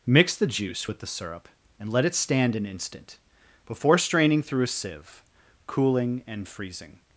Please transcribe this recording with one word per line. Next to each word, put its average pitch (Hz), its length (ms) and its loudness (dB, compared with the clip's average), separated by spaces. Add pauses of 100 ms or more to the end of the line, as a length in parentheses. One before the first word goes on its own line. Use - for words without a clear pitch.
Mix 147 280 6
the 208 120 0
juice 101 420 -6
with - 120 -8
the - 80 -12
syrup, 85 420 -12 (280)
and 104 140 -10
let 127 140 2
it 170 100 -2
stand 127 400 0
an 107 100 -4
instant, - 520 -12 (500)
before 147 320 4
straining 151 460 4
through 127 180 -2
a 120 60 2
sieve, - 560 -10 (420)
cooling 127 640 0
and 104 200 -10
freezing. 90 520 -14 (160)